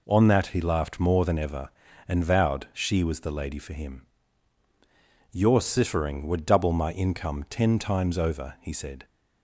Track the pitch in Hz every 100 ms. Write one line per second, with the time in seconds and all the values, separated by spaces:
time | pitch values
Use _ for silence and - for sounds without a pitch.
0 | - 104 110 98 - 90 82 82 76 -
1 | 90 92 87 80 76 69 67 _ _ -
2 | - 90 82 92 82 67 - - - 98
3 | 85 78 80 73 69 71 - 71 71 65
4 | _ _ _ _ _ _ _ _ _ _
5 | _ _ _ 87 104 123 - - 120 85
6 | 76 71 76 87 78 101 90 85 80 -
7 | 92 85 82 73 73 - 113 113 - 95
8 | 90 85 82 73 67 - - 71 73 67
9 | - _ _ _